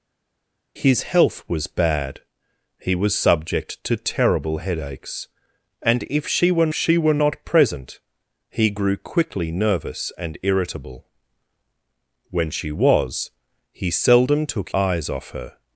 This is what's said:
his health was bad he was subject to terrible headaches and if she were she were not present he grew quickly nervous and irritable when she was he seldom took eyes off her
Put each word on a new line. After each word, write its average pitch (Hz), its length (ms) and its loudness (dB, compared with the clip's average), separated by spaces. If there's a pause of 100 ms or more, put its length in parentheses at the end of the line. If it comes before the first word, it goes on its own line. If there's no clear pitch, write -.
(760)
his - 280 2
health 165 440 2
was 80 180 -2
bad 76 540 0 (580)
he 95 160 -2
was 101 220 0
subject 82 680 0
to 117 120 0
terrible 80 640 0
headaches 78 680 -6 (540)
and 120 220 0
if 147 240 -4
she - 240 0
were 165 220 2
she 170 260 0
were 156 240 2
not 147 260 0
present 85 540 0 (500)
he 110 200 2
grew 98 280 0
quickly 92 520 -2
nervous 87 680 -2
and 80 240 -6
irritable 85 640 -2 (1200)
when 85 200 0
she 76 220 -6
was 85 580 0 (420)
he - 180 -4
seldom 127 560 4
took - 260 -6
eyes 90 380 0
off 67 220 -8
her 62 240 -10 (200)